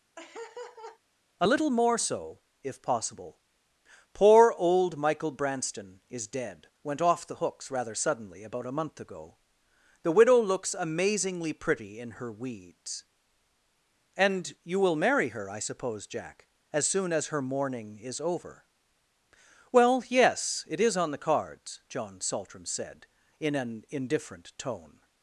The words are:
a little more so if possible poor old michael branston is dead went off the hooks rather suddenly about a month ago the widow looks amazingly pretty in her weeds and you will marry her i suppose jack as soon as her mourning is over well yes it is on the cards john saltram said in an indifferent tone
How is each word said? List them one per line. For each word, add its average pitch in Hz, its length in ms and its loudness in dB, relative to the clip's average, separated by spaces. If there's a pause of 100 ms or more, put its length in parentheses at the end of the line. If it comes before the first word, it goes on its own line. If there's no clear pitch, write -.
(1400)
a 175 80 0
little 302 240 0
more 233 280 0
so 87 420 -6 (240)
if 131 180 -10
possible 107 580 -6 (760)
poor 220 420 10
old 180 400 2
michael 151 360 0
branston 123 760 -6
is 120 200 -10
dead 104 400 -10 (140)
went 147 200 -6
off 170 260 2
the 131 80 -10
hooks - 340 -6
rather 123 240 -4
suddenly 104 480 -4
about 120 240 -8
a 127 60 -6
month 147 300 -6
ago 85 340 -16 (680)
the 165 100 2
widow 240 280 8
looks 190 360 0
amazingly 180 760 -2
pretty 113 480 -4
in 120 120 -12
her 117 200 -10
weeds 104 720 -12 (1120)
and 185 480 0
you 180 160 -2
will 180 160 4
marry 196 340 2
her 101 200 -8
i 104 100 -8
suppose 113 460 -6
jack 92 420 -12 (240)
as 147 160 0
soon 190 240 0
as 151 140 0
her 147 160 -4
mourning 127 580 -4
is 123 220 -10
over 156 420 -6 (1080)
well 247 360 6
yes - 600 2
it 156 120 -4
is 214 160 2
on 170 140 0
the 139 80 -6
cards 98 720 -2
john 101 320 -10
saltram 95 460 -8
said - 420 -10 (320)
in 147 160 -2
an 117 340 -6
indifferent 123 680 -4
tone 87 440 -10 (240)